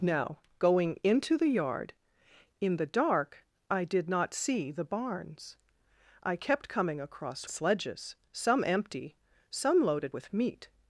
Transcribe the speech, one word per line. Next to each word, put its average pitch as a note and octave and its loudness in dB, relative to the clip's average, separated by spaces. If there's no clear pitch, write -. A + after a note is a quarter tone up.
Now D#3 0
going F3 4
into C4 4
the D#4 4
yard D#3+ 0
in F#3 0
the D#3+ 0
dark A3+ 0
I F#3+ 0
did E3+ 0
not F3 0
see F3+ -2
the D#3 -6
barns; F3+ -6
I F3+ -2
kept - 0
coming E3+ -2
across C#3 -8
sledges, D#3+ -2
some B3 0
empty, E3+ -4
some D#4 2
loaded D3 0
with - -10
meat. A3 -4